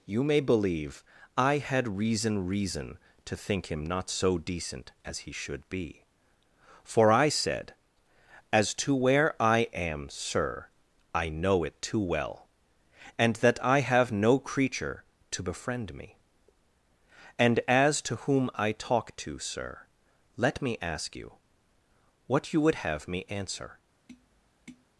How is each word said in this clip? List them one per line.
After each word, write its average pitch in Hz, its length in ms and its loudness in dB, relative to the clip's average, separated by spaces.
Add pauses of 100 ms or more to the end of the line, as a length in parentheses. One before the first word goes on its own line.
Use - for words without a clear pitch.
You 107 180 0
may 147 160 2
believe 98 640 2 (340)
I 139 200 2
had 127 400 -2
reason 107 480 0
reason 87 520 -4 (280)
to - 120 -8
think - 340 -4
him 76 140 -4
not 90 240 -4
so 92 280 2
decent 80 540 -8 (140)
as 73 140 -10
he - 120 -14
should - 380 -10
be; 92 340 -8 (800)
for 110 280 6
I 131 180 6
said, - 460 -4 (760)
As 107 240 4
to 139 200 0
where 135 440 4
I 113 340 4
am, 78 360 -6
sir, - 580 -4 (460)
I 82 160 -2
know 85 340 2
it 71 180 -6
too - 180 -2
well; 78 480 -2 (680)
and 117 200 4
that 120 260 4
I 135 180 4
have 123 300 2
no 110 280 4
creature - 640 -4 (280)
to - 120 -6
befriend 98 500 -6
me: - 240 -16 (1200)
and, 120 300 4
as 139 340 4
to - 140 -6
whom 131 400 0
I 107 160 -2
talk - 460 -2
to, 71 200 -10
sir, - 480 -10 (500)
let 127 280 0
me 120 180 -4
ask 85 340 -6
you, 57 220 -14 (920)
What - 260 0
you 160 80 4
would 156 140 4
have 76 340 -4
me 90 160 -4
answer? - 560 -10 (1200)